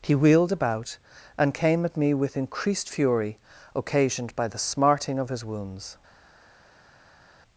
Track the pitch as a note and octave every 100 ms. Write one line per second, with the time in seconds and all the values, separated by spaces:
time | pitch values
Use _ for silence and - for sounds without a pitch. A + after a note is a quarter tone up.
0 | - C#3+ D3+ D#3+ F3 F#3 B2 A2 A2+ -
1 | _ - - - C#3+ - E3 E3 E3+ D#3+
2 | D3 C#3+ C#3 C#3 C3 - G3+ G3 - -
3 | C3+ A#2+ G#2+ A2 _ - - C3 - C#3+
4 | C3+ - A#2+ - A2+ - - - C#3 C#3+
5 | - C3+ B2+ B2 A2 G#2+ G2 F#2+ - -
6 | _ _ _ _ _ _ _ _ _ _
7 | _ _ - _ _